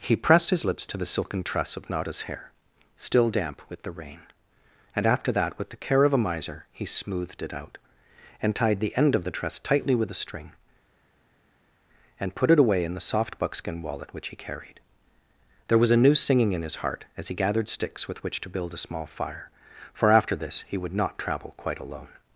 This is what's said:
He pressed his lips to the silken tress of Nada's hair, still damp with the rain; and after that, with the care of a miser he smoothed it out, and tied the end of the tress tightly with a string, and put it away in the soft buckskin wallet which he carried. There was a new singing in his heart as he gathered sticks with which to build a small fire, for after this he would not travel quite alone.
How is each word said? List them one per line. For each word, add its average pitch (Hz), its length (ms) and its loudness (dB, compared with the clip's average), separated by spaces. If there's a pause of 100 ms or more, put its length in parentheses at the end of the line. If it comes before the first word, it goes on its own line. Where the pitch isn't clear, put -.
He 120 120 4
pressed - 340 4
his 170 160 -2
lips 92 220 -2
to - 100 -8
the 92 80 -4
silken 92 380 -2
tress - 340 -4
of - 100 -14
Nada's 82 340 -4
hair, - 300 -10 (460)
still 120 320 2
damp 87 400 -4
with - 140 -12
the 95 80 -6
rain; 82 300 -14 (760)
and 104 100 0
after 117 260 2
that, 90 280 -2
with 101 100 -6
the - 80 -14
care 139 280 2
of 143 80 4
a 135 40 2
miser 82 560 -2
he 107 120 -6
smoothed 90 580 -4
it 76 100 -8
out, 73 240 -12 (640)
and 107 140 2
tied 110 240 2
the 101 180 -2
end 135 160 4
of 90 120 0
the 90 60 -4
tress - 280 -4
tightly 139 340 0
with 113 160 0
a 98 60 -8
string, - 380 -10 (1600)
and 95 160 -4
put 127 160 0
it 160 80 10
away 101 280 6
in 85 80 -4
the 90 80 -6
soft - 360 0
buckskin 85 440 -4
wallet 73 320 -8
which - 160 -8
he - 80 -12
carried. - 420 -12 (880)
There 113 100 4
was 113 140 6
a 117 60 6
new 135 160 8
singing 120 400 4
in 85 80 -2
his 80 140 -4
heart - 280 -4 (140)
as 85 100 -8
he 95 60 -6
gathered 104 340 0
sticks - 400 -4
with - 160 -10
which - 160 -4
to 95 100 -10
build 90 240 -6
a 85 40 -6
small 80 280 -4
fire, 80 440 -8 (420)
for 107 200 4
after 104 240 6
this 76 300 -6
he 101 120 -4
would 90 160 -4
not 98 240 -2
travel - 400 -6
quite - 220 -6
alone. 67 280 -10 (280)